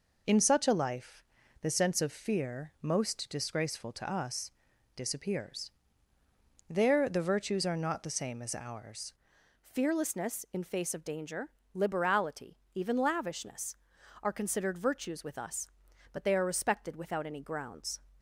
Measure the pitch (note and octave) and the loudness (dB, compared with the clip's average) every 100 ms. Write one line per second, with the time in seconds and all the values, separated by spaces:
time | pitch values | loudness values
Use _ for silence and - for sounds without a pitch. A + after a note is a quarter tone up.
0 | _ _ - G#3+ - D4 - G3 C3+ B2 | _ _ 4 6 6 6 6 4 2 -2
1 | - - _ _ _ _ D#3 - F3+ - | -8 -20 _ _ _ _ -2 4 4 4
2 | D3+ - - G3+ B2+ B2 D#3 _ D3+ F3 | -2 -2 0 0 0 -6 -10 _ 0 2
3 | A3 - - D3 - D#3 D#3+ - A#2 - | 2 -4 -6 -4 -2 -2 -2 -4 -10 -8
4 | - F#3+ B2 - - _ _ _ _ - | -4 -4 -4 -6 -8 _ _ _ _ -8
5 | B2+ C#3+ - F3+ F#2+ - - _ _ _ | -6 -4 -4 -4 -4 -12 -12 _ _ _
6 | _ _ _ _ _ _ _ E3+ A#3 D4 | _ _ _ _ _ _ _ 2 6 6
7 | C#4 F3 E3 G3+ - G3 F#3 E3 D#3+ - | 4 2 2 0 2 0 2 2 0 -2
8 | D#3 - C3 A#2+ A#2+ - A#2+ A#2 A2 A2 | -4 -4 -4 -6 -6 -6 -8 -10 -12 -12
9 | - _ _ _ _ _ - - C#4 D#4+ | -14 _ _ _ _ _ -6 0 2 2
10 | D#4 F3+ G3+ - - F#3 F3 F#3 F3 E3+ | 0 -2 -4 -6 -6 -6 -2 -2 -2 -4
11 | D#3+ D3+ D#3 E3 C#4 _ _ F#3 G3+ F#3+ | -6 -6 -6 -6 -8 _ _ 0 2 2
12 | F3 G3+ E3 - - - _ F#3+ F#3 B3 | 4 4 2 -6 -18 -20 _ -4 0 2
13 | C4+ E4+ G3+ E3 - - - - _ _ | 2 0 -4 -6 -10 -10 -10 -10 _ _
14 | - - G#3 G3 G#3 G#3+ F#3+ F3+ A#3+ C#4 | -20 -4 -2 0 0 2 2 2 2 2
15 | - D#3 D3+ C3 A#2+ - - _ - _ | -4 -6 -6 -6 -6 -6 -8 _ -20 _
16 | - - G3 F#3+ F#3 F3 - G3+ - D#3 | -12 -2 4 4 4 2 2 0 0 -2
17 | F3 E3 D3+ D3 C#3+ D#3 C3 E2 - - | 0 -2 -2 -8 -6 -6 -6 -8 -8 -8
18 | - - | -12 -20